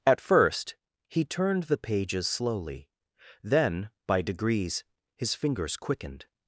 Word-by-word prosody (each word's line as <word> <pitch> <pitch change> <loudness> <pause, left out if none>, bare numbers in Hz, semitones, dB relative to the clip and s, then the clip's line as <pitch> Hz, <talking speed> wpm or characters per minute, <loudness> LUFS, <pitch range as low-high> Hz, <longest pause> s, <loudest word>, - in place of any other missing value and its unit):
At - - +7
first 455 - +4 0.3
he 165 - +1
turned 185 +2 0
the 150 -2 +1
pages 95 -4 -2
slowly, 90 - -3 0.5
then 90 +5 +2 0.2
by 95 -2 +3
degrees 100 -1 -1 0.3
his 115 -4 0
fingers 145 -4 -2
quickened. 70 -1 -6
105 Hz, 120 wpm, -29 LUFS, 90-145 Hz, 0.5 s, At